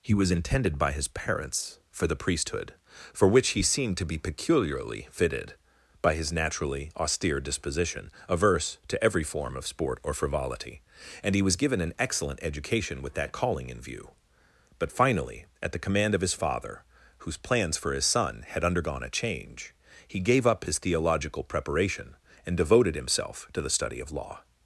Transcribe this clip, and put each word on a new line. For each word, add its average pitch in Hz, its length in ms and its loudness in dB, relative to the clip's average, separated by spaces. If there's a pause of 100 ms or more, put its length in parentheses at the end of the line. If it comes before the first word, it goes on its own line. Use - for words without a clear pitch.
He 110 120 2
was 98 160 4
intended 85 480 0
by 71 140 2
his 73 140 -4
parents - 720 -6 (120)
for - 160 -2
the 78 80 0
priesthood, - 580 -2 (400)
for 101 140 6
which 123 220 8
he 101 120 2
seemed 101 360 2
to 95 80 -2
be 82 120 -2
peculiarly 71 960 0
fitted 67 420 0 (480)
by 78 140 4
his 80 160 -2
naturally 78 680 -2
austere 78 420 0
disposition, 71 720 -4 (180)
averse 90 600 2
to - 160 -2
every 92 200 2
form 67 320 -6
of 64 120 -8
sport 65 340 -4
or 73 140 -2
frivolity, 65 680 -4 (400)
and 101 140 0
he 101 80 4
was 95 120 4
given 131 260 0
an 82 180 -2
excellent 76 420 -2
education 73 600 -4
with 69 100 -8
that 73 180 -4
calling 76 380 -2
in 58 100 -12
view; 60 340 -14 (640)
but - 120 -2
finally 76 540 0 (160)
at - 100 -4
the - 140 -6
command 104 300 2
of 85 60 2
his 90 120 0
father 58 500 -4 (360)
whose - 180 -8
plans 101 400 0
for - 160 -4
his 69 140 0
son 64 400 0
had - 160 -2
undergone 82 400 0
a 62 60 -8
change - 680 -8 (320)
he - 120 -6
gave 120 280 6
up 113 160 4
his 73 160 -2
theological 80 640 0
preparation 76 720 -2 (280)
and 87 140 -2
devoted 90 380 6
himself - 580 -4
to 87 80 -2
the 69 80 -4
study - 300 -2
of 67 120 -10
law. - 320 -10 (220)